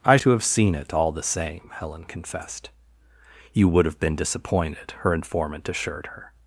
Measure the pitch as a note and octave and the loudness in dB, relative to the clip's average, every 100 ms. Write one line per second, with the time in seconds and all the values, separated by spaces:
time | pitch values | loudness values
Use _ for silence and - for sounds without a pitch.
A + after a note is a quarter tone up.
0 | - C3+ C3 A#2+ - - G#2 D#2 C#2+ D#2+ | 6 6 6 4 2 2 2 2 -2 0
1 | D#2+ D#2 - F2+ D#2+ D#2 - - D#2 D#2+ | 0 -2 -6 -4 -6 -8 -16 -12 -12 -12
2 | E2 F2+ E2+ D#2+ - - - _ _ _ | -14 -14 -10 -12 -10 -16 -18 _ _ _
3 | _ _ - - - - F#2+ E2+ D#2+ D2+ | _ _ -20 -20 -4 4 6 6 4 0
4 | E2 D#2 - - - F#2 D#2+ C#2+ - - | -2 -2 -4 -6 -2 -2 -2 -6 -16 -2
5 | F#2+ E2 - F2 D2+ D2 - - - D#2 | 0 0 -2 -4 -4 -6 -8 -6 -8 -8
6 | - - - _ | -12 -16 -20 _